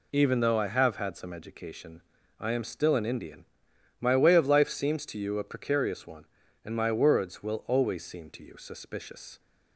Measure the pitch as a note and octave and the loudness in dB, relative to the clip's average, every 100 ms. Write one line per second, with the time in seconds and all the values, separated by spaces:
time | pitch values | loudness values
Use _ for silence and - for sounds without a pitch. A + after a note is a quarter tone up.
0 | _ C#3+ C#3 B2+ A#2 A2 G#2 A#2 C3 A2 | _ 0 2 4 4 2 0 2 2 2
1 | G2 F2+ F2+ F2 D#2 - E2+ - E2 E2 | -6 -6 -10 -10 -12 -12 -12 -12 -14 -16
2 | _ _ _ _ A2 A#2+ A2+ - D#3 C3+ | _ _ _ _ -4 -4 -4 0 2 2
3 | G#2+ B2 E2+ D2+ - _ _ _ _ _ | 0 -2 -6 -12 -20 _ _ _ _ _
4 | B2 C3 D#3 F3+ C#3 D3 D3 - C#3+ D#3 | 2 6 8 6 6 4 4 0 -2 -2
5 | - A2 G2+ G#2 G2+ - - C#3+ A#2 F2+ | -6 -4 -2 -2 -4 -10 -2 0 0 -4
6 | - D#2+ - _ _ _ A2 A2+ A2+ A2+ | -10 -16 -18 _ _ _ -6 -2 0 4
7 | C#3+ B2 F#2 - G#2+ A2 - C3 A#2+ F2+ | 4 4 0 -6 -4 -4 0 2 2 -2
8 | - F2 D#2 - D2+ - - - - G#2 | -6 -12 -12 -16 -18 -16 -14 -14 -8 -8
9 | - - - - _ _ _ | -8 -16 -16 -20 _ _ _